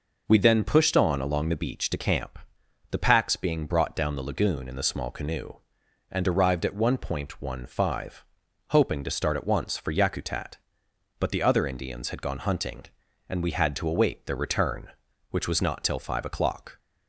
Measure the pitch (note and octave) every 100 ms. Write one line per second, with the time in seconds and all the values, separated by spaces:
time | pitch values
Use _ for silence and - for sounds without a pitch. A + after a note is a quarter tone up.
0 | _ _ - G#2+ A2+ A2+ G#2 D#3 - D#3+
1 | F#2 C#2 C#2 D2 D#2+ E2 D2 G#1+ - E2+
2 | - D2+ - - - _ _ _ _ F2+
3 | - A#2 - - F2+ E2 D2+ E2 D#2 -
4 | D2+ C#2+ C2+ - G#2 C#2+ C2 C2 - C#2+
5 | B1+ - D2 D#2+ G1+ - _ _ _ _
6 | _ F#2 F#2 F2 F#2 F2+ F2+ G2+ A2+ C3
7 | - D2+ C#2 - C#2 C2 B1 - F#2 A#1
8 | G1+ - _ _ _ _ _ D3+ C#3 D2
9 | C#2 - D#2 D2 G2 G2+ - - - D#2+
10 | G2 - - A1+ - - _ _ _ _
11 | _ _ F2+ F#2 G2+ A#2 D2 C2 C2 A#1+
12 | - - - C2+ - F#2 C2+ A#1 - _
13 | _ _ - F#2 E2+ E2+ D2+ D2 D#2+ E2+
14 | A2+ - - C2 D2 - D#2 A1 G#1+ -
15 | _ _ _ - - E2+ F2 - - C#2
16 | - A#1+ - - C#2 - - - _ _